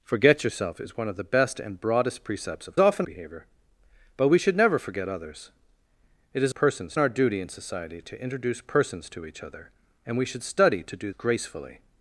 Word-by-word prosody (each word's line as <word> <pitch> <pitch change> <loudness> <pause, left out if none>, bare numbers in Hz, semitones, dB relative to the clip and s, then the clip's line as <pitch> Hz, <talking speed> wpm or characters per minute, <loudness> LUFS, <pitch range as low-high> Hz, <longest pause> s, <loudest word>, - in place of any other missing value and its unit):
"Forget 145 +6 +6
yourself" - - -4
is - - -12
one 115 - -3
of 105 - -6
the 100 - -7
best 130 +2 +2
and 100 -4 -10
broadest 120 +4 0
precepts - - -7
of - - -4
often 195 -2 +5
behavior; 85 - -14 0.7
but 135 +1 +4
we 175 - +7
should 190 +2 +1
never 225 +1 +6
forget 95 -1 -7
others. 80 -5 -10 0.8
It 135 - -1
is 135 -1 +2
persons 140 +4 -1
our 145 -2 +5
duty 120 -5 +1
in 90 - -10
society 85 -1 -10
to - - -14
introduce 125 -2 -4
persons 120 - -1
to 85 - -12
each 80 - -14
other, - - -15 0.3
and 115 +1 -4
we 130 - +1
should 125 -1 -8
study 195 +9 +4
to - - -12
do 105 - -7
gracefully. 115 +4 -4
120 Hz, 195 wpm, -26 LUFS, 100-135 Hz, 0.8 s, we